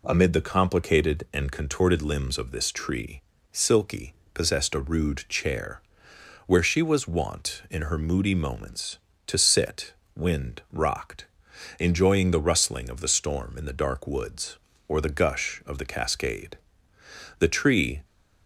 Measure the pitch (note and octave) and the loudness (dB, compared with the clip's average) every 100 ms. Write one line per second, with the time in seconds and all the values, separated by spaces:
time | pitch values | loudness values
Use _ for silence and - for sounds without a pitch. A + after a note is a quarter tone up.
0 | - E2+ F2+ E2 - F#2+ F#2 F2+ - D#2+ | 2 6 6 4 2 2 2 0 4 2
1 | D#2 D2 - C#2+ C#2 - D2+ - F#2 E2+ | 4 -2 -6 -6 -6 -4 -6 2 4 4
2 | D2+ D2 C2 - B1 A#1 - - - B1+ | 0 -2 -2 -4 -6 -6 -6 -6 -6 -6
3 | - - _ _ _ - - A2+ G2+ - | -8 -14 _ _ _ -4 2 2 2 -10
4 | - _ _ - E2 C#2+ - C#2+ C#2 D#2+ | -12 _ _ -2 0 0 0 -4 0 0
5 | D2+ C2+ - - - B1+ - - _ _ | 0 -2 -6 -4 -4 -4 -6 -12 _ _
6 | - - - - - F2+ F2+ D3+ E3 D3 | -20 -20 -20 -18 4 4 6 0 2 0
7 | - E2+ A1 G1+ - - - E2 D2 D#2+ | 0 -2 -2 -6 -10 -10 -8 -6 -2 -2
8 | D#2 F#2 G2 F#2 D2 A1 G1+ - - - | 2 2 2 0 -2 -6 -10 -10 -10 -12
9 | _ _ - - - - - - - _ | _ _ -4 2 4 4 2 -6 -16 _
10 | _ - F2+ D#2 B1 A1+ _ C#2+ D2+ - | _ -2 0 0 -2 -10 _ 0 0 0
11 | - - - _ _ - - - F2 E2+ | -10 -18 -20 _ _ -20 -18 -2 0 4
12 | F#2+ G2 F#2 E2+ D#2 E2+ - B1 A#1+ A#1 | 6 6 4 2 2 2 0 -2 -10 -8
13 | D2+ - - C#2+ A#1 B1+ D2 C2+ C#2+ C2 | -2 0 0 -6 -8 -8 -8 -2 -2 -2
14 | - C#2 A1+ - - - _ _ - D#2 | -4 -4 -6 -8 -12 -12 _ _ -4 -2
15 | D2+ C#2 D#2 C#2 - - - C#2 - - | -2 2 0 0 -8 -8 -12 -10 -8 -6
16 | - - C2 G1+ - - _ _ _ _ | -4 -2 -4 -6 -12 -20 _ _ _ _
17 | - - - - E2+ - C#3+ A2+ B1+ D2 | -20 -20 -20 0 2 4 4 4 2 -4
18 | - _ _ _ | -12 _ _ _